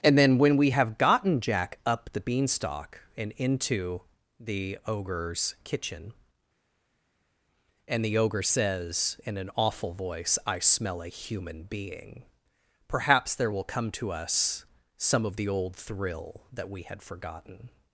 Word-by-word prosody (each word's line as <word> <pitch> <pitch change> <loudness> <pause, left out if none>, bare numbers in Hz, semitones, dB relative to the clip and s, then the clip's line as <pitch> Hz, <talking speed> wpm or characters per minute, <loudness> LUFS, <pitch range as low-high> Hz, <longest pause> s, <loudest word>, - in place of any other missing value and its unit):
And 145 -2 +8
then 135 -3 +8
when 145 +1 +7
we 140 -1 +5
have 125 -5 +2
gotten 175 -3 +5
Jack 100 -5 -2
up 115 0 -1
the - - -4
beanstalk 125 - -2 0.2
and 105 -1 -6
into 125 -9 -1 0.4
the 100 -4 -6
ogre's 95 -6 -3
kitchen, - - -7 1.7
and 115 -1 -1
the 110 0 +1
ogre 110 -2 +1
says 90 -3 +1
in 105 - -5
an 95 0 -7
awful 110 -5 0
voice 85 -2 0
"I - - -2
smell 90 -2 +5
a 85 - -11
human 85 -7 -9
being," 100 0 -11 0.6
perhaps - - +4
there 115 -3 0
will 95 -1 -4
come 115 -3 -4
to - - -5
us - - +1 0.3
some 110 - +2
of 100 -3 -4
the 105 -2 -4
old 95 -2 -3
thrill 95 -6 -8
that - - -9
we 95 -3 -10
had - - -13
forgotten. 95 +9 -13
100 Hz, 145 wpm, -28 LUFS, 90-115 Hz, 1.7 s, And